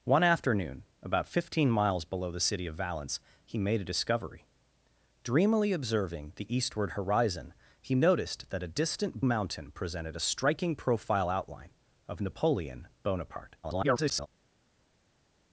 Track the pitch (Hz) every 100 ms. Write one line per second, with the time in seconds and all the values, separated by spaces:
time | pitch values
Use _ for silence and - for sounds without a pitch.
0 | - 143 175 170 - 107 80 65 - _
1 | - 95 - - - - 139 110 104 92
2 | 82 92 90 85 - 95 87 80 92 82
3 | 71 - _ _ - 113 101 110 90 87
4 | - 117 80 - _ _ _ _ _ _
5 | _ _ - 131 202 220 208 175 120 110
6 | 92 82 76 - - 123 127 107 101 -
7 | 92 107 117 85 62 - - _ - 131
8 | 165 165 85 - - 92 87 131 160 -
9 | 208 107 127 117 95 - 71 - 90 85
10 | 80 80 - - 135 156 175 147 - 117
11 | - 101 87 95 - 69 69 _ _ _
12 | - 87 98 - 160 113 76 64 - _
13 | 101 90 76 - - - 80 90 101 123
14 | 151 - - _ _ _ _ _ _ _
15 | _ _ _ _ _